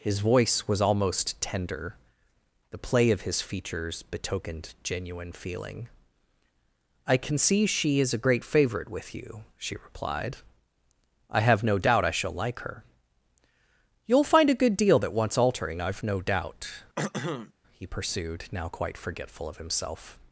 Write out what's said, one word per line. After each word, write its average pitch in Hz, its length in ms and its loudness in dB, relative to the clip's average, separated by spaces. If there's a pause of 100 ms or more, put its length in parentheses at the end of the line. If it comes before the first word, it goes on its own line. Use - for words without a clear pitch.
His 101 180 0
voice 113 480 4
was 101 140 0
almost 101 600 0
tender; 85 560 -6 (720)
the - 80 -12
play 120 320 4
of 98 180 2
his 87 140 -2
features 82 600 -6
betokened - 800 -8
genuine 87 520 -8
feeling. 101 560 -10 (1160)
'I 131 120 4
can 147 180 -2
see 202 300 2
she 143 340 0
is 127 140 0
a 110 120 -2
great 127 200 4
favourite 117 440 2
with - 240 -10
you,' 107 320 -12 (120)
she - 180 -8
replied. - 600 -8 (960)
'I 110 80 2
have 110 240 6
no 104 160 2
doubt 113 240 4
I 82 80 2
shall - 180 -4
like 98 300 -6
her.' - 240 -12 (1200)
'You'll 262 160 6
find 311 280 6
a 262 120 2
good 233 140 6
deal 190 240 6
that 95 180 -2
wants 110 180 0
altering, 90 440 0
I've 92 240 -4
no 98 180 0
doubt,' - 640 -4 (880)
he - 120 -12
pursued, 82 680 -6
now 85 160 -6
quite 87 320 -6
forgetful - 500 -10
of 78 80 -12
himself. - 600 -8 (140)